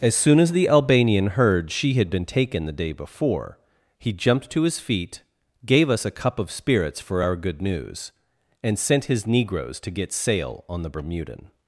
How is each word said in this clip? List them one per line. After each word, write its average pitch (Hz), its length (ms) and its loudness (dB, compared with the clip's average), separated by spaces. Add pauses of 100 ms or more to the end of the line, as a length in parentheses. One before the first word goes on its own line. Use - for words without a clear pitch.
As 117 140 2
soon 151 240 6
as 170 120 4
the 180 160 2
Albanian 123 600 4
heard 92 420 2
she 139 240 -2
had 113 160 2
been 90 160 -2
taken 127 400 -2
the 78 60 -6
day 80 200 -4
before, 78 680 -4 (400)
he 120 120 -4
jumped 120 380 0
to 156 140 0
his 165 160 -2
feet, - 420 -4 (420)
gave 135 280 4
us 110 140 0
a 101 60 -4
cup - 280 -4
of 95 100 -6
spirits 92 500 -2
for 92 220 -2
our 90 160 0
good 85 260 -6
news, 80 520 -6 (500)
and 107 160 -2
sent 143 280 0
his 117 200 -2
negroes 95 540 -2
to 101 100 -10
get 90 220 -6
sail 78 560 -4
on 87 140 -6
the 80 60 -6
Bermudan. 76 600 -8 (160)